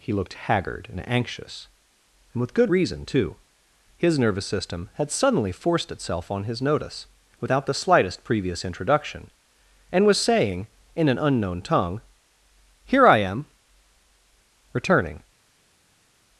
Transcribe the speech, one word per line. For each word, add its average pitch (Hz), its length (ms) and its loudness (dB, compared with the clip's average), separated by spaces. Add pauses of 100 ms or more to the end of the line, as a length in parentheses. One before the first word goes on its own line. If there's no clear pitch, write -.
He 113 120 -4
looked 98 200 -4
haggard - 560 -4
and - 180 -10
anxious - 600 -6 (680)
and 117 80 -4
with 123 140 -6
good 233 160 4
reason 113 360 0
too. 104 300 0 (640)
His 170 200 2
nervous 107 300 0
system 92 460 -6
had 147 180 -6
suddenly 175 400 0
forced - 400 -4
itself 87 400 -8
on 98 140 -6
his 113 160 -8
notice, - 460 -2 (340)
without 127 260 0
the 139 80 -2
slightest 135 480 2
previous 92 420 -2
introduction, 95 680 -2 (580)
and 190 160 4
was 202 140 4
saying 110 480 0 (260)
(in 160 140 2
an 123 100 2
unknown 104 440 0
tongue), 107 380 0 (840)
Here 254 240 6
I 135 80 8
am! 101 300 -2 (1300)
Returning 113 520 0 (1160)